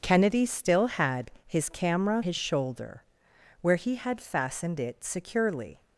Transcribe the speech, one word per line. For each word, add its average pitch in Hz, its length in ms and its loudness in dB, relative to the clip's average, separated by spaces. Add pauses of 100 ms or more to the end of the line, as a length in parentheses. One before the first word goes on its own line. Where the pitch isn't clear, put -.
Kennedy 202 440 4
still 196 420 2
had 131 440 -2 (160)
his 160 220 0
camera 196 540 0
his 180 160 -2
shoulder, 131 680 -4 (580)
where 175 140 4
he 247 200 -2
had 247 260 -4
fastened 151 580 -4
it 120 240 -6
securely. 180 760 -4 (180)